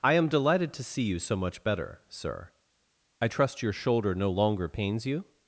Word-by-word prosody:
"I 150 - +7
am 165 0 +6
delighted 155 +2 +3
to 135 - -8
see 130 +2 -3
you 95 -6 -1
so 110 +5 -1
much 90 -3 -4
better, - - -2
sir. - - -8 0.7
I 115 - +4
trust 135 +4 +1
your 105 -3 0
shoulder 110 -3 +1
no 100 +1 +1
longer 100 -2 +2
pains 110 +2 -3
you?" 145 +8 -2
115 Hz, 195 wpm, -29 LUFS, 100-140 Hz, 0.7 s, I